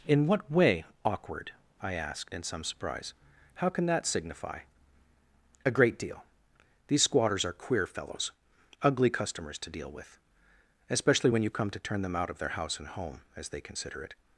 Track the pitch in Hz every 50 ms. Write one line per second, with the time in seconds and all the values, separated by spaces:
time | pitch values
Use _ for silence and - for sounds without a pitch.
0 | - - 147 143 147 156 214 202 - - 147 175 180 127 95 80 - - _ _
1 | _ 110 101 - - - 80 71 - - - _ _ _ _ _ - 95 92 85
2 | 78 76 - - - - 95 87 85 - - 82 80 - - _ - 82 67 -
3 | - - - _ _ - _ _ - _ _ - 180 180 - - 175 170 170 160
4 | - - - 98 80 82 78 - - - - - - _ _ _ _ _ _ _
5 | _ _ _ _ _ _ _ _ _ _ _ _ _ 135 113 123 127 117 - -
6 | 104 - - - - _ _ _ _ _ _ _ _ _ _ _ _ - 143 143
7 | - - - 135 113 104 101 92 95 90 85 - - - 131 104 90 - - -
8 | 73 - - - - - _ _ _ _ _ _ _ _ - _ - 143 139 123
9 | 127 120 - - 107 - - - 82 73 73 - - 80 78 80 71 67 73 71
10 | - - - _ _ _ _ _ _ _ _ _ _ _ _ _ _ _ 127 -
11 | - 151 135 - - 131 117 113 110 107 - - 113 101 - 110 - - 110 101
12 | 98 92 87 87 87 85 85 80 82 76 - - 82 78 - - 69 65 - 98
13 | 90 78 65 - _ _ _ - 76 - - 73 _ - - - - - - 67
14 | 69 - - _ _ _ _